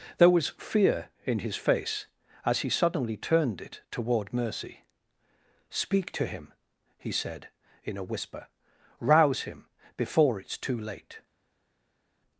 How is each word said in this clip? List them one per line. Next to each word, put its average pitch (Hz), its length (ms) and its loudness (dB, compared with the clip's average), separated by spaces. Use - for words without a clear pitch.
There 175 120 10
was 175 200 2
fear 143 600 0
in 117 140 0
his 101 160 -4
face, - 520 0
as 120 160 2
he 131 80 -2
suddenly 131 480 0
turned 147 440 0
it - 200 -14
toward 113 420 -2
Mercy. 120 480 -4
"Speak - 440 -2
to - 120 -2
him!" 78 280 -10
he 113 140 -6
said, 82 380 -6
in 98 140 -6
a 95 120 -8
whisper. - 380 -8
"Rouse 143 400 4
him, 78 260 -12
before 123 420 2
it's - 160 -10
too 120 240 -4
late!" 107 400 -10